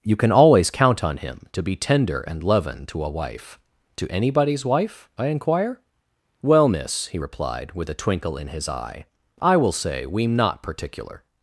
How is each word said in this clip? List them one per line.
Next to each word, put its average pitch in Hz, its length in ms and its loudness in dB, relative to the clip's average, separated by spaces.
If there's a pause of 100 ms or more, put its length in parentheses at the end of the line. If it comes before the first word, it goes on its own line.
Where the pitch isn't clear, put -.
You 107 120 2
can - 160 2
always 120 400 8
count 127 320 2
on 76 140 -4
him - 340 -12
to 95 100 -6
be 92 140 -4
tender 110 460 0
and 80 220 -8
lovin' 76 440 0
to 76 160 -6
a 76 60 -4
wife." 73 500 -10 (380)
To - 120 -6
anybody's 139 560 0
wife?" 151 520 -2
I 123 100 -4
inquire. 170 520 -2 (640)
Well, 151 260 6
miss," 78 400 -2
he - 120 -8
replied, 65 560 -6
with 85 160 -6
a 76 60 -8
twinkle 87 420 -2
in 71 120 -10
his 76 200 -8
eye, 60 380 -10 (340)
I 185 160 4
will 113 160 4
say 65 340 -4
we'm 117 300 0
not 110 260 0
particular - 600 -10 (180)